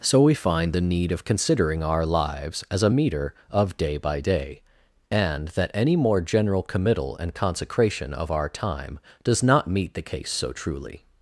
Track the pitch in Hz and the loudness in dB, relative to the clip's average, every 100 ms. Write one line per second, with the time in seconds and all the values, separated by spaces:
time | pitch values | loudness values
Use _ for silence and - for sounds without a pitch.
0 | - 135 147 151 92 82 85 87 90 87 | 4 6 6 4 2 2 0 0 2 0
1 | 85 85 - 107 - 165 80 80 78 80 | 0 -2 -2 -2 2 2 2 0 0 0
2 | 80 82 76 71 71 - - 98 104 127 | 2 0 0 -6 -8 -10 -6 2 2 4
3 | 151 76 71 - _ 101 101 - 78 73 | 0 -2 -6 -8 _ 0 0 0 -4 -2
4 | 76 73 73 90 69 73 _ _ _ _ | -2 -2 0 0 -2 -14 _ _ _ _
5 | _ 104 92 73 78 - 90 101 135 175 | _ 0 0 -2 -4 -2 -2 0 2 4
6 | 123 98 82 110 107 95 - 98 98 95 | 4 2 2 2 2 0 0 0 2 0
7 | 67 - 85 - 98 87 - - 110 - | -2 -6 -8 -2 -2 -2 -4 2 2 0
8 | 67 71 82 78 73 - 107 71 69 76 | -8 -6 -2 -2 -2 -4 -6 -6 -8 -14
9 | - - - 117 127 139 82 98 90 - | -16 -6 0 2 4 4 2 -2 -2 -8
10 | - - - - 64 - - 69 64 53 | -8 -10 -6 -6 -6 -6 -6 -6 -10 -16
11 | _ _ | _ _